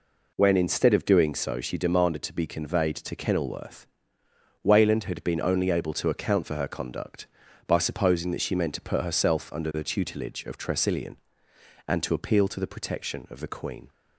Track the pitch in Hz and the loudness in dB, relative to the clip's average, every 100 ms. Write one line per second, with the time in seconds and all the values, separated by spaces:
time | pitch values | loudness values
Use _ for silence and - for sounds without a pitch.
0 | _ _ _ - 101 95 87 - 123 104 | _ _ _ 2 4 6 2 4 4 4
1 | - 92 78 71 - 62 - 82 85 90 | 6 6 6 0 -4 -4 -4 -2 2 4
2 | 87 76 - 85 80 - 76 87 80 78 | 2 0 -6 -4 -4 -4 -2 0 0 -2
3 | - - - 92 67 50 - - - _ | -8 -6 0 0 0 -6 -10 -18 -20 _
4 | _ _ _ _ _ _ 95 104 107 110 | _ _ _ _ _ _ 4 6 6 4
5 | - 82 - 85 - 92 92 85 80 76 | 0 -4 -2 0 2 2 2 0 -2 -2
6 | 82 76 - 101 - 76 69 - 64 58 | -2 -2 0 0 0 -4 -4 -6 -8 -8
7 | - - - _ - - - 85 - - | -10 -14 -20 _ -20 -20 0 2 2 2
8 | 95 87 87 87 - 90 82 - - 78 | 2 2 0 -4 -2 0 0 -4 -4 -2
9 | 85 - 92 80 - 80 78 78 76 - | 0 0 2 0 -2 -6 -4 -4 -4 -4
10 | 92 73 60 - - - - 76 - 82 | -4 -6 -8 -8 -12 -8 -4 -2 0 -2
11 | 50 - _ _ _ _ - - - 85 | -6 -14 _ _ _ _ -20 -16 -4 -2
12 | - 80 - 104 98 - 92 - - - | 0 -2 2 2 2 -2 -6 -6 -6 -6
13 | - 69 - 65 73 - 76 58 - _ | -6 -10 -10 -10 -10 -6 -8 -8 -14 _
14 | _ | _